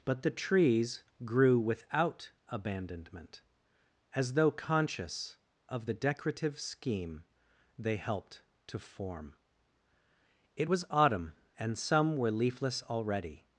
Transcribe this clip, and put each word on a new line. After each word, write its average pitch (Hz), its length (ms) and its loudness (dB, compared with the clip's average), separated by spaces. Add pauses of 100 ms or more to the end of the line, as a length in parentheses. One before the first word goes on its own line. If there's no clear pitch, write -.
But 127 200 -2
the 156 80 2
trees 120 720 2 (200)
grew 123 360 6
without 127 720 -2 (180)
abandonment, 90 920 -8 (760)
as 127 180 0
though 151 180 6
conscious - 880 -4 (320)
of 117 180 -6
the 117 80 -2
decorative 143 680 -2
scheme 85 640 -6 (540)
they 110 200 -2
helped - 440 -6 (260)
to 110 120 -8
form. 82 560 -10 (1200)
It 160 140 -2
was 180 240 0
autumn, 110 420 4 (240)
and 113 220 -2
some 156 380 2
were 117 140 2
leafless 123 520 -2
already. 101 640 -4 (140)